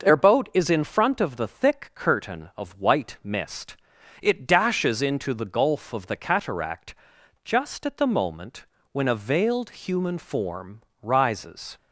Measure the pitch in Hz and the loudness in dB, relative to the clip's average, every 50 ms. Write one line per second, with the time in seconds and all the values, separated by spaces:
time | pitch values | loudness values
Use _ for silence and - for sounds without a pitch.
0 | - 147 156 143 - 196 226 277 233 - - 185 165 180 170 156 151 - - - | 6 6 4 8 8 6 6 6 2 0 0 0 2 4 2 0 0 0 0 2
1 | 214 262 269 - 208 147 123 120 117 101 _ _ - 277 294 - - - _ - | 2 2 0 -2 -4 -4 -2 -4 -6 -6 _ _ 2 2 2 0 -12 -20 _ -4
2 | - 170 139 104 - - 92 80 78 82 _ - - - - 98 98 104 131 151 | 0 0 0 0 -2 -8 -12 -12 -12 -14 _ -10 -10 -10 -10 0 4 4 4 4
3 | 117 - - - - 101 101 101 80 - - - - - - _ _ _ _ _ | 2 -8 -16 -14 -8 -4 -4 -4 -4 -6 -10 -16 -16 -16 -20 _ _ _ _ _
4 | - - - - - 208 196 - 131 - 175 175 214 240 214 - - 131 113 107 | -20 -20 -20 -2 0 0 0 0 2 2 4 4 4 2 0 0 0 0 0 0
5 | 139 139 143 139 - 139 123 110 113 98 - 113 131 151 151 - - - - 107 | 0 0 0 -2 -2 -4 -4 -4 -6 -4 0 0 2 2 0 -2 -6 -10 -10 -10
6 | 90 - 104 - - - 175 104 - - 104 87 78 80 82 - _ - - _ | -6 -8 -8 -8 -2 -2 -2 -2 0 -4 -6 -4 -4 -6 -8 -10 _ -20 -20 _
7 | _ _ _ _ _ _ _ _ _ - 220 240 285 - - - - 294 - - | _ _ _ _ _ _ _ _ _ 0 0 0 0 -2 -14 -8 -8 -8 -2 0
8 | 294 262 220 135 95 87 80 78 90 113 - - - _ _ _ _ _ _ 139 | 0 2 2 0 0 -2 -6 -10 -14 -16 -16 -20 -20 _ _ _ _ _ _ 0
9 | 135 131 120 107 101 110 139 170 208 233 240 247 240 - - - - - 180 180 | 0 0 0 0 0 0 0 2 2 0 0 -2 -6 -8 -14 -12 -6 -4 -2 -2
10 | 180 175 175 165 - - - 123 101 90 85 92 92 92 104 113 _ _ _ _ | -2 -2 -6 -8 -8 -6 -4 -4 -4 -4 -6 -8 -12 -14 -16 -18 _ _ _ _
11 | - 110 127 131 135 120 110 92 - 82 - - - - - _ _ _ | -4 0 2 2 4 2 0 -4 -10 -18 -18 -16 -16 -18 -18 _ _ _